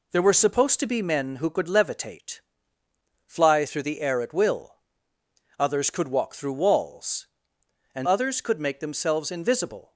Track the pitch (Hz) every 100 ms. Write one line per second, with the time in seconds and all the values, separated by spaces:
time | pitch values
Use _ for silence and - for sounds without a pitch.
0 | _ 180 190 185 214 - 269 - 233 240
1 | 180 151 135 131 156 185 165 196 170 117
2 | 113 85 - - _ _ _ _ _ _
3 | _ _ _ - 160 151 143 151 143 151
4 | 147 127 120 160 208 101 - _ _ _
5 | _ _ _ _ _ - 143 143 139 -
6 | 143 131 - - 139 135 190 156 78 73
7 | - - - _ _ _ _ _ _ 131
8 | 139 202 262 254 - 196 143 139 151 147
9 | 165 156 147 175 170 247 160 101 -